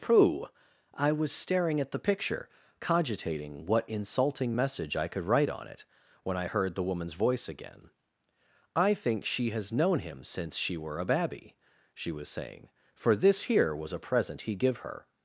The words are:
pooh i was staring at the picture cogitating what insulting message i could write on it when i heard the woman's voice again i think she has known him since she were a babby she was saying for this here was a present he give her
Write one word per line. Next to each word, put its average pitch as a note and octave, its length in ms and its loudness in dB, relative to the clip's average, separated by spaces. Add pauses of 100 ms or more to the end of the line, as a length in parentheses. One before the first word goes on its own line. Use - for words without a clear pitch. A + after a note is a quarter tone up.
pooh A2+ 460 6 (480)
i D3 160 4
was D3+ 200 0
staring E3+ 480 0
at C#3 120 -2
the - 80 -2
picture - 500 -2 (320)
cogitating D#2+ 840 -2
what G#2+ 200 2
insulting A#2 720 0
message A#2 400 -2
i E2 120 -2
could F2 180 -4
write B2+ 240 4
on G#1+ 180 -8
it - 180 -16 (380)
when F#2 140 -2
i F2+ 100 -2
heard F#2+ 300 -2
the F2+ 100 -2
woman's F2 280 -4
voice A#2 340 0
again F#2+ 420 -14 (880)
i G3 180 2
think A2+ 320 -2
she A#2+ 240 -2
has G#2 220 -4
known D#3 260 2
him D#2 260 -8
since E2+ 320 -6
she - 220 -4
were D#2 220 -6
a F#2 60 -2
babby D3+ 500 -2 (400)
she - 160 -6
was D2 160 -8
saying - 420 -10 (240)
for A2 220 4
this F#3+ 280 4
here G#2+ 300 4
was D#2 200 -6
a E2 60 -6
present - 420 -2
he A2 120 -2
give B2 260 2
her - 260 -12 (180)